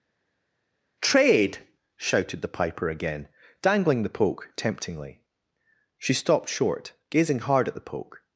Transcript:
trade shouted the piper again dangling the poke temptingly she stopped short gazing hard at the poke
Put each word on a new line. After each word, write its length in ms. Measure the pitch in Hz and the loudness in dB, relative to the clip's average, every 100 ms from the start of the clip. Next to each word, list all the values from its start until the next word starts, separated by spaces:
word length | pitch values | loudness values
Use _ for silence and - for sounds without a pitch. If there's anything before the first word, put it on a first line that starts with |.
| _ _ _ _ _ _ _ _ _ _ | _ _ _ _ _ _ _ _ _ _
trade 580 | - 269 277 131 98 - - _ _ _ | 2 4 6 6 4 -2 -18 _ _ _
shouted 440 | - 113 92 85 | 0 0 0 -6
the 140 | - | -8
piper 340 | - 85 - 85 | -4 -4 -2 -6
again 400 | 80 82 73 73 _ - _ | -4 -6 -6 -10 _ -20 _
dangling 420 | 190 208 170 127 | 2 4 2 2
the 60 | 98 | -2
poke 420 | - 101 - - - | 2 0 0 -10 -6
temptingly 640 | 113 98 - 80 69 - _ _ _ _ _ _ _ _ | -4 -4 -10 -10 -12 -16 _ _ _ _ _ _ _ _
she 160 | - | -2
stopped 340 | 131 - 151 - | 0 2 2 0
short 440 | - 113 - - _ _ | -2 -2 -2 -10 _ _
gazing 300 | 151 160 127 | 0 0 -2
hard 280 | 110 135 113 | 0 0 0
at 60 | |
the 60 | - | -6
poke 420 | - 67 - - _ | -12 -12 -12 -20 _